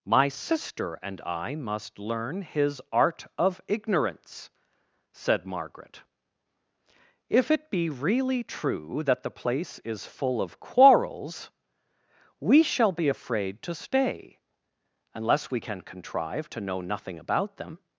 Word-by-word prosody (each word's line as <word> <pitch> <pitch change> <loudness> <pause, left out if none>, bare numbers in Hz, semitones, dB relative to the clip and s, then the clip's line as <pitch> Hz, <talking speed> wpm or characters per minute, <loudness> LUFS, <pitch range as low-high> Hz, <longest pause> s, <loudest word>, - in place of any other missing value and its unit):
"My 135 +1 +5
sister 135 - -3
and 95 -2 -7
I 85 +9 -4
must 105 -9 -6
learn 115 - -4
his 145 -5 -1
art 165 - +2
of 185 +1 +2
ignorance," 210 -5 -2 0.6
said 90 - 0
Margaret. 90 -4 -9 1.3
"If 255 +6 +4
it 310 0 +1
be 175 -5 0
really 240 - 0
true 115 - -4
that 130 -3 +2
the - - -4
place 135 +8 -3
is 110 -4 -7
full 130 -4 -2
of - - -6
quarrels, 270 +2 +6 0.9
we 310 +3 +8
shall 230 -9 +3
be 165 -4 +1
afraid 105 -6 -2
to 170 - -4
stay, 265 - -1 0.8
unless 115 +7 +1
we 125 -3 -1
can 105 -4 -6
contrive 90 - -6
to 115 - -7
know 95 -2 -3
nothing 95 -1 -6
about 200 - -1
them." 160 - -11
140 Hz, 130 wpm, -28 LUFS, -, 1.3 s, we